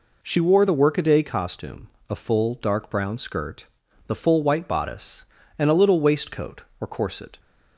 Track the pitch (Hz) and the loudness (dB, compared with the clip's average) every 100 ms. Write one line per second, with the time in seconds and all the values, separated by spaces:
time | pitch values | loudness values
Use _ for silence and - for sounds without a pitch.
0 | _ _ - 175 170 196 202 143 147 151 | _ _ -4 0 4 4 4 4 2 2
1 | 156 151 151 104 92 - 73 53 - _ | 2 2 2 -4 -6 -8 -12 -14 -18 _
2 | _ 101 - 110 113 123 107 101 - 104 | _ -10 0 0 0 -2 -2 -4 -2 -4
3 | 98 117 - 87 73 - - _ _ _ | -4 -6 -6 -6 -8 -12 -20 _ _ _
4 | - 110 170 165 143 156 175 80 73 58 | -8 -2 2 2 2 -2 -2 -4 -4 -10
5 | - - _ _ _ - 151 165 202 175 | -14 -16 _ _ _ -2 2 4 4 4
6 | 147 147 - - 82 - - _ 110 - | 2 0 -4 -10 -10 -12 -20 _ -10 -4
7 | 101 - - - _ _ _ | -4 -4 -16 -20 _ _ _